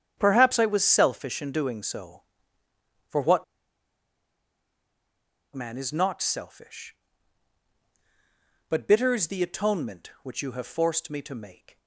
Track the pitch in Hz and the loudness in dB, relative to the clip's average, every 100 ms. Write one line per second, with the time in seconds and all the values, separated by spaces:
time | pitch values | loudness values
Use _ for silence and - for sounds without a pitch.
0 | _ _ 202 208 254 - 220 196 - - | _ _ 4 6 6 4 2 2 2 4
1 | 156 120 131 - 143 147 139 110 - 107 | 4 2 -8 -6 -4 -2 -2 -4 -8 -10
2 | 87 85 _ _ _ _ _ _ _ _ | -12 -18 _ _ _ _ _ _ _ _
3 | _ 147 131 180 - _ _ _ _ _ | _ -2 4 2 2 _ _ _ _ _
4 | _ _ _ _ _ _ _ _ _ _ | _ _ _ _ _ _ _ _ _ _
5 | _ _ _ _ _ 135 117 123 139 156 | _ _ _ _ _ -10 -8 -6 -6 -2
6 | 190 214 - - 92 - - - - _ | -2 -2 -6 -6 -8 -18 -20 -16 -18 _
7 | _ _ _ _ _ _ _ _ _ _ | _ _ _ _ _ _ _ _ _ _
8 | _ _ _ _ _ _ _ 160 117 208 | _ _ _ _ _ _ _ -4 4 4
9 | 254 240 165 190 175 - 214 196 120 92 | 4 0 -2 -2 -4 0 0 0 -4 -8
10 | - - 131 - 139 120 117 - 165 156 | -18 -14 -10 -8 -6 -6 -8 0 0 0
11 | - 147 - 123 104 90 - _ | -6 -10 -8 -12 -12 -18 -20 _